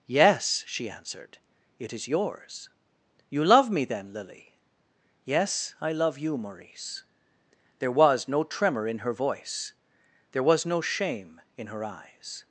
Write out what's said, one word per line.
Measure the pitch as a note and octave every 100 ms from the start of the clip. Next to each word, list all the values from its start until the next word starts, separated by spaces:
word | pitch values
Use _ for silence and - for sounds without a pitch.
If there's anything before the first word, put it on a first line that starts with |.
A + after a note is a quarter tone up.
| -
"Yes," | C3 E3 C3+ - -
she | - - A2+
answered." | F#2+ - F#2 - - _ _ _ _
It | A2+
is | A#2 A#2+
yours."" | D#3 G3 F2+ - - - _ _ _ _ _ _
You | C#3
love | D#3+ B3 B3+
me | F3+
then, | B2 G#2+ G2
Lily?" | G#2 F#2+ - - _ _ _ _ _ _ _
"Yes, | - D3 G3 - - -
I | D#3
love | D#3+ D#3+ C#3
you, | D#3 C#3
Maurice." | G#2 F#2 - - - - _ _ _ _ _ _ _ _
There | C3
was | B2+ D#3 B2+ -
no | C#3+
tremor | D#3 - G3+ B2 A2
in | A2+
her | A#2+
voice. | A2+ C3+ G#2 - - - _ _ _ _ _ _
There | C3+
was | C3+ D#3+
no | E3+ E3+
shame | D#3 - F#3+ A#2 F2 D#2+ _
in | - G#2+
her | G#2+
eyes. | G#2+ F2+ - - - - -